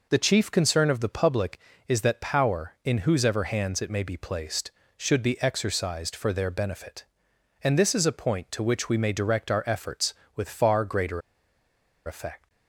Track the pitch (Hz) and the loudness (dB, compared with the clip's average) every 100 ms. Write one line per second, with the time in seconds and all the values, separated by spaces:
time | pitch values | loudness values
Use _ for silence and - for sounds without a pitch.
0 | _ 139 - 208 - - 151 160 151 127 | _ 2 6 4 4 2 4 4 2 0
1 | 113 - 165 127 92 - _ _ - 123 | -2 2 2 2 -2 -6 _ _ -2 2
2 | 120 - - 143 127 87 82 _ 135 120 | 2 0 -2 2 2 0 -8 _ -2 0
3 | 90 160 117 107 92 107 98 95 95 104 | 2 4 4 2 -2 -2 -2 -2 -4 -4
4 | 95 87 - 87 78 - - _ _ _ | -4 -8 -6 -6 -4 -8 -8 _ _ _
5 | - 139 117 123 113 - 107 - 92 82 | 0 2 2 0 -2 -2 -4 -2 -4 -4
6 | 85 - 110 95 92 90 101 85 - - | -6 -4 -2 0 -2 -2 -4 -6 -12 -16
7 | - _ _ _ _ _ 139 143 202 226 | -20 _ _ _ _ _ 0 2 2 2
8 | 160 - 135 95 - - 110 120 - 113 | 0 0 -2 -2 -4 -4 0 0 0 0
9 | 110 104 101 110 - 107 117 107 - - | 0 0 0 0 0 -2 0 -4 -6 -4
10 | - - _ - 98 - 113 107 104 101 | -6 -6 _ -8 -8 2 4 4 0 -2
11 | 90 85 - _ _ _ _ _ _ _ | -2 -6 -10 _ _ _ _ _ _ _
12 | - - 85 - _ _ | -14 -10 -12 -12 _ _